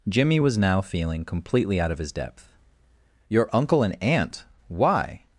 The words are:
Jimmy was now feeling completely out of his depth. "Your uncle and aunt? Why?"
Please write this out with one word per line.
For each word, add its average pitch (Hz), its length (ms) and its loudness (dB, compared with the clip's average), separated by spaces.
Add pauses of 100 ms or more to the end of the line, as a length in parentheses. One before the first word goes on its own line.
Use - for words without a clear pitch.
Jimmy 143 300 2
was 139 200 2
now 95 220 2
feeling 82 460 -4
completely 95 520 -2
out 82 140 0
of 80 60 -4
his 78 160 -8
depth. - 400 -12 (760)
"Your 110 240 2
uncle 143 320 2
and 95 180 -2
aunt? 123 440 -2 (240)
Why?" 117 560 -2 (120)